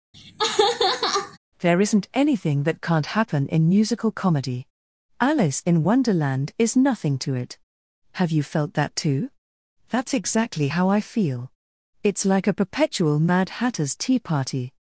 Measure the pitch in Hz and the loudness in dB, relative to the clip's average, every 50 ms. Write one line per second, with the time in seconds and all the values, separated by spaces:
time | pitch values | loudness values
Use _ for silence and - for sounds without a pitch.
0 | _ _ _ - - - - - 427 453 - - 427 440 466 - 440 370 480 494 | _ _ _ -20 -20 -20 -6 -2 -2 0 2 2 2 2 2 0 -2 -2 -2 -2
1 | - 311 - 403 - - - - _ _ _ _ - 175 175 175 208 208 - 202 | -4 -4 -4 -4 -6 -8 -18 -20 _ _ _ _ 2 2 4 4 4 2 2 0
2 | 185 _ - 254 285 302 277 190 - 160 143 143 143 160 160 - - 165 165 156 | 0 _ -2 0 2 2 0 0 0 0 0 0 0 -2 -4 -4 -2 0 0 0
3 | 143 - - 208 220 - - 143 139 - - 160 160 160 185 208 220 208 233 - | 0 0 -2 -2 -2 0 0 -2 -2 0 2 2 4 4 4 4 2 2 -2 -2
4 | - 220 - - - 190 160 139 127 135 123 123 131 _ _ _ _ _ _ _ | -2 -4 -4 0 0 0 0 0 -2 -4 -6 -8 -10 _ _ _ _ _ _ _
5 | _ _ _ _ 233 277 311 302 190 143 131 - - 180 170 165 151 175 226 269 | _ _ _ _ 0 0 2 2 2 0 0 -2 0 2 2 2 2 2 2 2
6 | 254 240 196 165 151 139 131 131 143 160 _ - 233 226 - 254 262 285 226 - | 2 2 2 0 0 0 -2 -2 -4 -6 _ -2 -2 2 2 2 2 2 0 0
7 | - 151 139 131 - 143 131 123 123 - - _ _ _ _ _ _ _ _ _ | -2 -2 -2 -2 -4 -4 -4 -4 -6 -8 -14 _ _ _ _ _ _ _ _ _
8 | _ _ _ - 185 160 160 151 143 - - 165 147 143 _ 156 143 - _ - | _ _ _ -2 -2 2 2 0 0 0 -2 -2 -2 0 _ -2 -2 -2 _ -4
9 | - 156 135 135 214 277 _ _ _ _ _ _ _ _ _ _ _ _ - 240 | -2 -2 0 -2 -4 -6 _ _ _ _ _ _ _ _ _ _ _ _ -4 -4
10 | 247 - - 226 175 - - 220 226 240 - 160 147 139 151 175 185 190 196 214 | -2 -2 -4 -4 -4 -2 -2 -2 -2 -2 -2 -2 -2 0 0 0 0 2 2 0
11 | - - - 233 202 147 127 123 123 - _ _ _ _ _ _ _ _ _ _ | -2 -2 -4 -2 -2 -2 -2 -6 -8 -12 _ _ _ _ _ _ _ _ _ _
12 | - 208 - - - 196 190 196 185 214 - - 202 _ - - 311 302 - - | -2 -2 -2 0 0 2 2 2 2 0 0 0 -4 _ 0 -2 -2 0 0 0
13 | 175 151 147 151 160 175 180 185 190 - - - 233 247 233 - 151 139 - _ | 0 2 2 2 2 2 2 2 0 -2 -4 -4 -4 -4 -2 -2 -4 -4 -4 _
14 | - - 262 240 _ - 165 139 131 - - 135 123 127 _ _ _ _ | -2 0 0 -2 _ -2 -2 -2 -2 -2 -4 -6 -6 -8 _ _ _ _